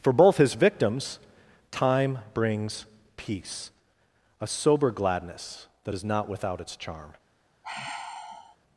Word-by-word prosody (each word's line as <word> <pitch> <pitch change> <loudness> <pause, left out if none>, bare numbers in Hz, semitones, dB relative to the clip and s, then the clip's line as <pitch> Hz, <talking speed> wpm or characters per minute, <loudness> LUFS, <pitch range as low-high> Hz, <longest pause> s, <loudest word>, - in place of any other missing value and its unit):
For 135 - +4
both 180 +9 +8
his 145 -6 +6
victims 170 - +2 0.5
time 130 0 +1
brings 110 -1 -2 0.3
peace 100 -7 -8 0.7
a 110 - -5
sober 140 +5 +3
gladness 90 -4 -4 0.2
that 105 - -5
is 95 - -7
not 105 -1 -2
without 95 -2 -6
its - - -11
charm. - - -12
110 Hz, 110 wpm, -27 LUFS, 105-135 Hz, 0.7 s, both